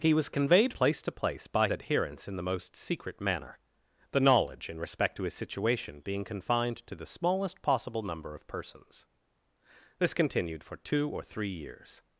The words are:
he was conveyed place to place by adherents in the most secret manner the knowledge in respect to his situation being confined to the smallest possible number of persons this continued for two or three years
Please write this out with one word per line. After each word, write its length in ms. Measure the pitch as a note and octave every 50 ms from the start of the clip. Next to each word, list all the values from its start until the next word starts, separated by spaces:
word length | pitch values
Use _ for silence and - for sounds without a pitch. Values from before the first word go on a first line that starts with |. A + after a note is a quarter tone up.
he 140 | - D#3+ D#3
was 140 | D#3 D3+ -
conveyed 440 | - D3 C#3 C#3 E3 G3 A#3 C4
place 280 | - - C3 C#3+ D#3 -
to 100 | - -
place 360 | - - - F2+ C#2+ D2 -
by 220 | - - G#2+ A2 G2+
adherents 560 | G2 E2+ - - D3+ B2+ F2+ D2 D2 - -
in 80 | - G2
the 80 | F#2 F2+
most 320 | F#2 F#2 F#2 - - -
secret 460 | - - - F3 - - F#2 - _
manner 380 | G2 G2+ F2+ D#2 C#2 - - _ _ _ _ _ _ _ _ _ _ _
the 80 | - C#3
knowledge 500 | C3+ C3+ B2+ A2 D#2 C#2+ C2+ C2+ - -
in 80 | E2+
respect 380 | D#2+ E2 - - - G2+ F#2+ -
to 60 | - F#2+
his 120 | F2 -
situation 640 | - A2 - - G2+ G2+ A2+ B2 A2+ - - D2 D2
being 240 | - G2 G2 G2 G2
confined 540 | - G#2 G2 - - A#2+ A#2 A#2+ A#2+ A#2 - _
to 80 | - -
the 100 | D#2 E2
smallest 560 | - - - E3+ F3 F#3 F#3+ G3 F3+ - -
possible 400 | - D3+ C3+ A#2 - - A2+ A2
number 320 | G#2+ F#2+ E2 E2 D2+ D2+ D2+
of 140 | D2 _
persons 580 | - - F2+ E2 - - C#2 - _ - - - _ _ _ _ _ _ _ _ _ _ _ _ _ - - - _ _ _
this 160 | F3+ E3 -
continued 480 | - D#3+ C#3+ - A#2 F2+ E2 D#2+ D#2+ -
for 140 | - -
two 300 | - _ - D3 D3 D3
or 140 | D3 F#2 F2
three 320 | - - - A2 G#2+ G2+ F#2
years 480 | E2 D2 C2 B1 - - - - - _ _ _